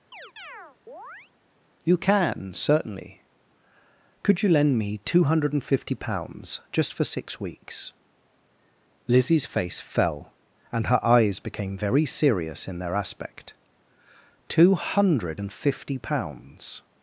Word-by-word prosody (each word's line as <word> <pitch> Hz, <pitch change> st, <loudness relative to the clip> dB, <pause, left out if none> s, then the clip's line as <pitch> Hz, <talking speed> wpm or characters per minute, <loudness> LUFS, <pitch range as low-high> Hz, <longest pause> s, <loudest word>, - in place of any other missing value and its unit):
"You 180 Hz, +2 st, +4 dB
can, 175 Hz, -, +1 dB
certainly. 115 Hz, -, -1 dB, 1.0 s
Could 200 Hz, -2 st, +2 dB
you 205 Hz, -, +4 dB
lend 145 Hz, -5 st, +4 dB
me 105 Hz, -1 st, -3 dB
two 175 Hz, -, +3 dB
hundred 150 Hz, -1 st, +1 dB
and 145 Hz, -3 st, -1 dB
fifty 135 Hz, -, -1 dB
pounds, -, -, -6 dB
just -, -, 0 dB
for -, -, -1 dB
six -, -, -2 dB
weeks?" -, -, -5 dB, 1.2 s
Lizzie's 130 Hz, +4 st, +4 dB
face 90 Hz, -1 st, -1 dB
fell 75 Hz, -4 st, -2 dB, 0.4 s
and 115 Hz, -2 st, -1 dB
her 125 Hz, -1 st, +3 dB
eyes 115 Hz, -5 st, +4 dB
became 95 Hz, -2 st, -6 dB
very 120 Hz, +10 st, +1 dB
serious 95 Hz, -, +2 dB
in 90 Hz, -2 st, -8 dB
their 90 Hz, +1 st, -4 dB
aspect. 100 Hz, -1 st, -6 dB, 0.9 s
Two 180 Hz, +4 st, +6 dB
hundred 145 Hz, -, 0 dB
and 100 Hz, -1 st, -6 dB
fifty 140 Hz, +4 st, -3 dB
pounds! 75 Hz, -, -6 dB
120 Hz, 115 wpm, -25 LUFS, 95-155 Hz, 1.2 s, Two